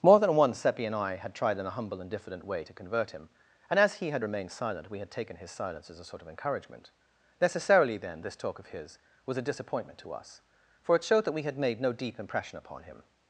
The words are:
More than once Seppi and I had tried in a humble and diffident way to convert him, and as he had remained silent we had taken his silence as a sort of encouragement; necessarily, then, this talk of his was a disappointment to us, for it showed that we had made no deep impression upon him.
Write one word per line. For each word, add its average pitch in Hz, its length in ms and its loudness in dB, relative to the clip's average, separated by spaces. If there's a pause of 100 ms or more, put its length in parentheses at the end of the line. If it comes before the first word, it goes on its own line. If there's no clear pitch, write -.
More 196 160 12
than 190 160 4
once 139 220 6
Seppi 120 280 2
and 107 100 -2
I 95 220 -2
had 98 180 -10
tried 104 240 0
in 95 80 -4
a 92 100 -6
humble 101 240 -6
and 92 80 -12
diffident 92 340 -8
way 92 200 -4
to - 100 -14
convert 104 380 -4
him, 78 180 -14 (420)
and 175 80 2
as 202 180 4
he 165 160 -4
had 127 120 -2
remained 104 300 -4
silent 95 400 -6
we 101 80 -8
had 101 100 -10
taken - 280 -10
his 90 140 -14
silence 90 380 -8
as 85 100 -16
a 85 60 -16
sort 85 160 -14
of 82 80 -16
encouragement; 92 640 -8 (500)
necessarily, 170 560 4
then, 85 240 -10
this 95 160 -8
talk - 240 -8
of - 60 -20
his 78 320 -12 (280)
was 131 120 -4
a 127 40 -4
disappointment 123 580 -6
to 85 120 -12
us, - 300 -12 (400)
for 170 140 4
it 165 80 0
showed 220 200 4
that 156 80 -2
we 156 120 -4
had 139 140 -4
made 120 220 0
no 127 140 0
deep 120 260 -8
impression 98 380 -6
upon 78 260 -14
him. 69 200 -18 (260)